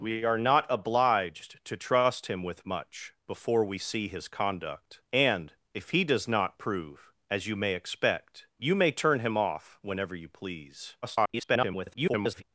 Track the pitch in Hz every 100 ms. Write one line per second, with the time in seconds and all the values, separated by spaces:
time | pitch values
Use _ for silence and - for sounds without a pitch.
0 | 107 113 113 113 120 147 - 120 107 120
1 | 127 107 90 - - - - 107 - 127
2 | 123 - - 95 90 85 95 90 - -
3 | - _ - 98 - 117 104 98 - 113
4 | 101 90 - - 101 92 80 71 _ -
5 | _ 127 135 98 80 _ _ 104 - 175
6 | 170 117 - 110 95 _ 123 95 76 71
7 | - _ _ 101 101 101 101 90 - -
8 | 120 85 _ - - _ 135 196 175 -
9 | 160 139 117 107 98 78 - - 101 95
10 | 95 87 80 - 95 82 69 69 - -
11 | 120 - 104 117 - 120 110 92 87 -
12 | 165 110 101 - -